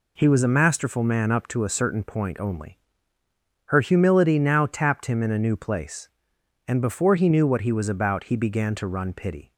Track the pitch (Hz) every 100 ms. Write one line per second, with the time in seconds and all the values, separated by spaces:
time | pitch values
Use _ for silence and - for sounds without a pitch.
0 | _ - 151 139 123 135 165 - 131 123
1 | 117 113 110 117 - 120 101 - 123 110
2 | - 110 98 - 101 85 76 - _ _
3 | _ _ _ _ _ _ - 147 - 180
4 | 180 185 165 156 143 151 143 - 147 135
5 | - 117 113 107 110 107 - 98 73 -
6 | - _ _ _ _ _ - 123 120 -
7 | 180 185 180 156 151 120 113 110 104 95
8 | 104 98 - 117 110 110 107 107 98 92
9 | 92 87 98 78 -